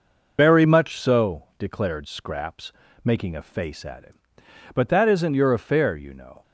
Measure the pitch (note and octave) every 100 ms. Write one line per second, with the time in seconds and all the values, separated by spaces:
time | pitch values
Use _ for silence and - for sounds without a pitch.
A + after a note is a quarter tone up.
0 | _ _ _ - D3+ E3 D#3 D#3+ - -
1 | - A#2+ G#2+ D#2 _ _ G2+ - G2 D#2
2 | D2 - - D2+ D#2 - - _ _ _
3 | A#2+ A#2 F#2 D#2 - - E2 C#2+ C#2+ B1+
4 | - _ _ _ _ - - - B2 F3
5 | A3 F#3+ E3 C3+ C3+ A#2 - D3 C3+ D#2
6 | C#2+ C2 B1+ C2+ _